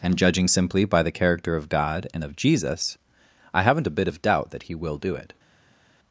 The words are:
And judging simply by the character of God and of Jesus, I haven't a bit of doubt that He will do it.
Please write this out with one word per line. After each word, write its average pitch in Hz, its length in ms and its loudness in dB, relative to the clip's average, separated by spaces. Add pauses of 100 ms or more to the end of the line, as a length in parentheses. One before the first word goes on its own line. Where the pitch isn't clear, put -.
And 90 160 0
judging 92 300 4
simply 92 400 2
by 85 180 4
the 80 80 -2
character 85 440 0
of 76 140 -6
God 78 440 -2
and 82 100 -4
of 73 120 -10
Jesus, 90 640 -2 (560)
I 92 100 2
haven't 135 240 4
a 80 40 -2
bit 87 160 0
of 80 160 -4
doubt 95 300 0
that - 120 -12
He 85 120 -10
will 78 220 -6
do 90 180 -4
it. - 180 -14 (760)